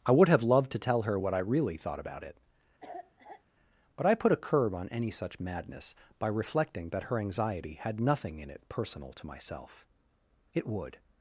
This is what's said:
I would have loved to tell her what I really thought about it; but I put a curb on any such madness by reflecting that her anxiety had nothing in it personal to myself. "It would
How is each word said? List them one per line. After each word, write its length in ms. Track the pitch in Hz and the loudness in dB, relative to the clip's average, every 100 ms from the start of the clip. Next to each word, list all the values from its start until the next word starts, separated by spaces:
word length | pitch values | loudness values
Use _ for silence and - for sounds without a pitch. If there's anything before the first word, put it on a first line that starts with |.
I 80 | - | 6
would 180 | 135 175 | 8 8
have 120 | 147 | 6
loved 300 | 117 127 131 | 6 4 4
to 80 | 113 | -4
tell 240 | 127 120 | 0 0
her 160 | 107 101 | 2 0
what 160 | 95 | 0
I 60 | 92 | 0
really 360 | 95 139 120 | 2 0 0
thought 240 | 80 - 71 | -4 -6 -6
about 240 | 71 71 | -8 -10
it; 140 | 71 - _ _ _ _ - 370 - _ - 403 _ _ _ _ _ - | -12 -16 _ _ _ _ -14 -14 -16 _ -20 -20 _ _ _ _ _ 0
but 100 | 180 | 2
I 80 | |
put 160 | 220 196 | 4 4
a 60 | 175 | 4
curb 360 | - 151 113 | 4 2 2
on 140 | 90 87 | -2 -6
any 200 | 117 113 | -2 -2
such 300 | - 92 - | -2 -4 -6
madness 520 | 92 87 76 67 - - - _ | -6 -6 -8 -8 -8 -10 -18 _
by 80 | 110 | -2
reflecting 640 | 107 104 156 156 95 85 | -2 0 0 0 -4 -6
that 200 | 95 - | -6 -2
her 80 | 120 | -2
anxiety 540 | 104 98 110 92 78 | 0 0 0 -2 -8
had 260 | 78 113 107 | -8 -6 0
nothing 400 | 123 147 90 78 | 0 0 -2 -10
in 100 | 71 | -12
it 140 | - _ | -14 _
personal 420 | - 110 76 67 | -6 -4 -6 -12
to 160 | - 78 | -14 -14
myself. 580 | 65 - 69 - - _ _ _ _ _ _ _ | -14 -10 -10 -12 -20 _ _ _ _ _ _ _
"It 140 | 170 135 | -6 -4
would 320 | 107 69 - _ _ | -6 -6 -14 _ _